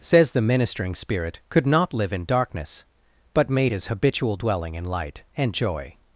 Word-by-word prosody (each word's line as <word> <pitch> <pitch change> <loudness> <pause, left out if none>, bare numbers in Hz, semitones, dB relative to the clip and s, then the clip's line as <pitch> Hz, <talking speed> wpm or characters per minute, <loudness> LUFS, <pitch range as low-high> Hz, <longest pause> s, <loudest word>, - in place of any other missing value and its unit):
says: 165 -6 +6
"The 125 - +3
ministering 110 -5 +1
spirit 85 -5 -3
could 165 -2 +3
not 160 +5 +4
live 105 -5 -1
in 90 -3 -4
darkness, 105 -11 -1 0.5
but 150 -2 +3
made 130 -1 +3
his 100 -5 -3
habitual 115 -1 +1
dwelling 90 -6 -3
in 85 +1 -8
light 90 -5 -6
and - - -1
joy." - - -3
110 Hz, 175 wpm, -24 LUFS, 90-130 Hz, 0.5 s, says